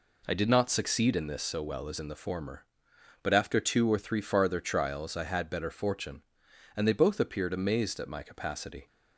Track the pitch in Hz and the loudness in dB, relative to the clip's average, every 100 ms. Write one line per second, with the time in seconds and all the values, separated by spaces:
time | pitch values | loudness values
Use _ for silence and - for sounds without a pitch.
0 | _ _ - 87 107 123 123 - - - | _ _ -6 0 4 4 4 -2 -2 2
1 | 117 90 76 73 - 82 76 67 76 - | 2 2 -4 -6 -6 -4 -4 -6 -6 -8
2 | 76 76 - 87 71 - _ _ _ _ | -8 -8 -6 -6 -6 -12 _ _ _ _
3 | - _ 101 98 101 117 - 120 117 104 | -20 _ 2 2 4 0 2 2 4 2
4 | - 110 - 101 95 87 - 90 71 71 | 0 -4 2 2 2 0 -2 0 0 -4
5 | 78 87 80 90 85 87 80 - 104 98 | -6 -6 -2 -4 -2 -4 -6 -2 -4 -2
6 | - 71 _ _ _ - - - 107 104 | -8 -12 _ _ _ -20 -12 0 2 6
7 | 180 202 - - 90 90 98 117 104 - | 4 4 -2 0 -2 0 0 0 0 -4
8 | 65 73 - - 82 73 - 73 - _ | -6 -6 -8 -8 -8 -6 -10 -12 -16 _
9 | _ | _